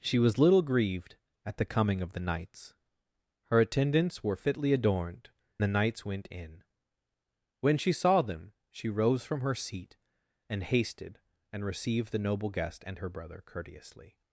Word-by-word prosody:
She 125 - +1
was 120 -1 +4
little 180 +5 +8
grieved 105 - -1 0.3
at - - -9
the - - 0
coming 100 -4 +1
of 90 +1 -7
the 90 - -7
knights. 85 -1 -7 0.7
Her 115 - +4
attendants 145 +8 +2
were 105 -2 0
fitly 140 +6 0
adorned, 95 -9 0 0.3
the 105 - +3
knights 105 +3 0
went 100 -1 -7
in. 85 +1 -15 1.0
When 145 +3 +4
she 180 - +2
saw 180 +3 +5
them, 95 - -7 0.2
she 115 - -7
rose 115 +4 +2
from 150 -4 -4
her 135 -1 0
seat, 95 -5 -8 0.5
and 100 -3 -5
hasted, 120 -4 -2 0.3
and 100 -1 -7
received 115 +4 -3
the 110 - -2
noble 105 0 -2
guest 85 -3 -6
and 95 -2 -10
her 95 - -6
brother 85 -3 -13
courteously. - - -15
105 Hz, 165 wpm, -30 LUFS, 95-130 Hz, 1.0 s, little